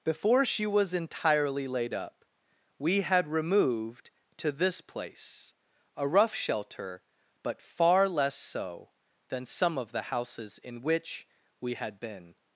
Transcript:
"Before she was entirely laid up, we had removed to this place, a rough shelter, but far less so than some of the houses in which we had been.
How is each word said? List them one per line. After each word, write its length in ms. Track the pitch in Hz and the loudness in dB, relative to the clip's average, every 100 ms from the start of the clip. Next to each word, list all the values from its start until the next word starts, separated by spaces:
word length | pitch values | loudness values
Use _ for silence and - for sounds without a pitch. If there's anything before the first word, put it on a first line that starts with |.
"Before 420 | - 156 214 254 | -2 0 4 4
she 200 | 254 - | 4 0
was 280 | 214 202 196 | 2 2 2
entirely 720 | 180 165 - 165 151 143 139 135 | -2 -4 0 2 4 2 -2 -2
laid 260 | 127 120 | -2 -2
up, 320 | 104 90 _ _ _ _ _ _ _ | -4 -8 _ _ _ _ _ _ _
we 220 | 151 196 | 2 2
had 260 | 165 185 156 | 2 0 2
removed 800 | 160 160 202 147 113 113 120 - _ _ - | -2 2 4 4 2 -4 -10 -20 _ _ -4
to 140 | 156 | -4
this 300 | 139 185 175 | 0 0 -2
place, 720 | - 110 87 - - - - _ _ _ _ | -10 -10 -8 -10 -12 -12 -14 _ _ _ _
a 120 | - 143 | -4 2
rough 260 | 175 220 | 4 4
shelter, 720 | - - 113 104 - 95 90 _ _ _ _ | 0 -2 -2 -4 -8 -8 -10 _ _ _ _
but 180 | 123 - | -6 -6
far 480 | - - 170 185 196 | -12 2 4 6 4
less 260 | 165 139 | 4 0
so 580 | - - 120 95 87 98 _ _ _ _ | 0 -6 -6 -6 -8 -16 _ _ _ _
than 180 | 127 | -8
some 320 | 127 - 175 151 | -6 0 0 2
of 140 | 113 | -2
the 120 | 110 | -4
houses 540 | - 123 123 - 107 - | -2 -4 -4 -8 -12 -12
in 240 | 127 120 | -12 -6
which 460 | 135 160 - - - _ _ _ | 0 0 -2 -14 -14 _ _ _
we 160 | 127 | -6
had 240 | 117 113 104 | -4 -6 -6
been. 360 | 120 101 87 - _ | -10 -10 -14 -20 _